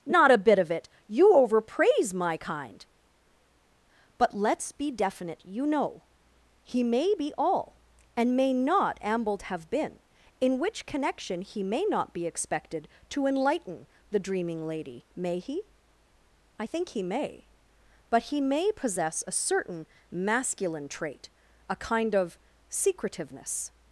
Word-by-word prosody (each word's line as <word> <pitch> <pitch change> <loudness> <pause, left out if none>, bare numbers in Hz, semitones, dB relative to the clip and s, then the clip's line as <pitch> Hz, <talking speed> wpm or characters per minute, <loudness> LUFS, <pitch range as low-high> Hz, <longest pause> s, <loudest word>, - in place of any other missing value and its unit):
'Not 325 -6 +8
a 250 - +10
bit 205 -1 +7
of 180 -2 +1
it; 165 - -4 0.2
you 365 - +8
overpraise 255 - +5
my 175 -3 -1
kind.' - - -9 1.3
'But 240 -3 +3
let's 220 +12 0
be 290 +1 -4
definite 190 - -4
you 210 +10 -5
know 300 -1 -1 0.6
he 250 0 -1
may 255 - +3
be 295 -3 -4
all' 330 +8 0 0.4
'And 240 +2 +3
may 265 +1 +4
not 360 +12 +2
ambled 210 -1 -1
have 170 -4 -8
been; 305 - -3 0.4
in 260 0 +3
which 390 - -3
connection 285 - -4
he 200 +1 -8
may 220 - -1
not 385 - -1
be 170 -1 -4
expected 160 -1 -4 0.2
to 280 -2 0
enlighten 275 +4 0 0.2
the 210 0 +1
dreaming 175 -4 -4
lady, 155 -5 -9
may 175 -1 -3
he?' 305 - -7 0.9
'I 215 - -5
think 325 +11 -4
he 210 - -4
may.' 230 +11 -5 0.6
'But 230 0 +4
he 290 +3 -2
may 290 +10 +2
possess 180 - -2
a 185 - -10
certain 185 - 0 0.2
masculine 185 - -1
trait, - - -9 0.4
a - - -3
kind 225 -2 -1
of 185 -3 +1 0.3
secretiveness.' 190 - -2
230 Hz, 140 wpm, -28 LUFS, 180-285 Hz, 1.3 s, a